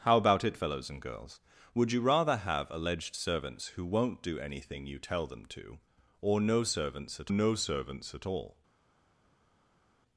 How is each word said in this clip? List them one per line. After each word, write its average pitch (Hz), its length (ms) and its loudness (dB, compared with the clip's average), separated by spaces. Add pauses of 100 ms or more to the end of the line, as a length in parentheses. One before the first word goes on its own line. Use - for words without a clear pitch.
How 117 160 8
about 101 260 6
it, - 140 0
fellows 71 340 -4
and 69 120 -10
girls? 62 400 -10 (340)
Would 120 160 4
you 120 100 4
rather 143 360 4
have 85 340 -2
alleged 82 460 -4
servants 69 520 -4
who 90 160 -8
won't 107 380 0
do 80 160 -4
anything 69 480 -8
you 69 120 -10
tell 85 280 -4
them 57 200 -14
to 50 320 -16 (420)
or 104 180 4
no 113 240 4
servants 71 560 -4
at 76 140 -4
no 107 260 4
servants 67 600 -4
at 71 140 -10
all?" 85 300 -6 (1600)